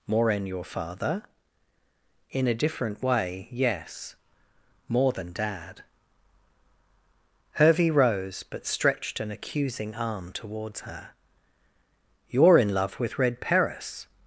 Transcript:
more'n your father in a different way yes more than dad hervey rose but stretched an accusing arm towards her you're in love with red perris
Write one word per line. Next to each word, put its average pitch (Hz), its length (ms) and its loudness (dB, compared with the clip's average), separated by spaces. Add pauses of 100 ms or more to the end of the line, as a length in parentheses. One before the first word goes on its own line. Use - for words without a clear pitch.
more'n 107 380 2
your 92 180 -4
father 101 600 -4 (1040)
in 131 180 0
a 120 60 2
different 117 500 -2
way 95 480 -2
yes 120 640 -4 (720)
more 127 240 2
than 87 200 -8
dad 92 520 -6 (1700)
hervey 165 380 4
rose 107 540 2
but - 220 -10
stretched - 540 -2
an 107 120 -4
accusing 110 640 -6
arm 107 380 -6
towards 107 500 -8
her - 300 -14 (1160)
you're 160 300 8
in 104 160 4
love 95 260 0
with 117 180 -2
red 123 220 0
perris - 680 -2 (180)